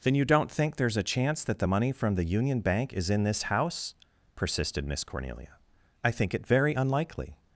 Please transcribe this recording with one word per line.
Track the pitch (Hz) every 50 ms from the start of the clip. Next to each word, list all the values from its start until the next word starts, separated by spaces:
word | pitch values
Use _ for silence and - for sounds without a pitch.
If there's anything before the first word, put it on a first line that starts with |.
| -
"Then | 131 135
you | 139 139
don't | 131 151 151 - -
think | - - 151 156 -
there's | - 131 117 107
a | 110 95
chance | - - 127 127 143 156 - -
that | - 110 -
the | 98
money | 92 95 101 117 131
from | 135 - - 107 98
the | 90 87
Union | 82 92 107 123 139 135 120
Bank | 92 95 90 107 131 - -
is | 95 85 92
in | 104 104 104
this | 104 107 - -
house?" | - 101 110 147 170 - - - - - _ - _ _ _ _ _ _
persisted | - 95 87 - - 78 - - 76 71
Miss | 71 71 - -
Cornelia. | - - 73 67 65 58 60 64 - - - _ _ _ _ _ _ _ _ -
"I | 117
think | 113 - 110 92 -
it | - -
very | - 120 131 143 151
unlikely." | 147 127 131 135 135 143 165 160 - - 69 78 78 _ _ _ _